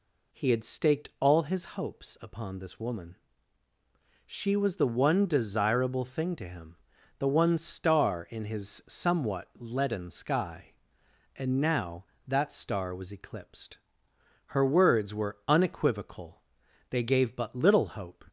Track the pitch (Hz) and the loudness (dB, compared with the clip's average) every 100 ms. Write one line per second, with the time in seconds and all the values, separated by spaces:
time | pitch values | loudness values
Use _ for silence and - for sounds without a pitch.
0 | _ _ _ - 135 117 - - 156 147 | _ _ _ -4 0 0 0 0 2 2
1 | - _ 139 156 143 185 - - 135 - | -2 _ 4 4 2 -4 -4 -6 -6 -8
2 | - - - 113 104 95 92 - 117 120 | -16 -14 -14 -8 -6 -6 -10 -6 -6 -6
3 | 87 90 _ _ _ _ _ _ _ _ | -8 -16 _ _ _ _ _ _ _ _
4 | _ _ _ - 196 202 202 175 135 117 | _ _ _ -4 0 2 0 2 0 4
5 | 143 185 196 143 107 107 104 120 127 131 | 4 4 4 2 0 0 2 2 0 -2
6 | 127 - 170 170 90 90 80 85 _ _ | -4 -4 -4 -4 -8 -10 -14 -20 _ _
7 | _ _ - 147 170 165 - - 165 160 | _ _ 2 4 4 2 -2 -2 2 4
8 | 117 87 85 113 107 110 101 - - - | 2 0 -6 -8 -6 -6 -6 -10 -8 -2
9 | 175 175 120 90 - - 117 123 135 101 | 0 0 0 -4 -8 -14 -6 -2 -2 -2
10 | 87 - - 131 90 82 - _ _ _ | -6 -10 -4 -4 -4 -10 -18 _ _ _
11 | _ _ _ - 131 131 156 151 87 85 | _ _ _ -6 -2 0 2 0 -2 -10
12 | - _ - 135 143 - - 104 92 92 | -16 _ -2 -2 -2 -6 -4 -2 -2 -6
13 | 92 101 - 101 - - - - _ _ | -8 -12 -12 -14 -12 -14 -14 -16 _ _
14 | _ _ _ _ _ 139 135 160 185 117 | _ _ _ _ _ 2 4 6 6 4
15 | 101 104 104 - - 156 180 - 147 101 | 0 -4 -4 -4 2 4 4 2 0 0
16 | - - 82 - _ _ _ _ _ 127 | -8 -14 -16 -18 _ _ _ _ _ -4
17 | 117 131 127 - 113 123 160 208 98 113 | 2 2 2 -2 -6 2 4 6 2 -6
18 | 90 - - | -12 -14 -20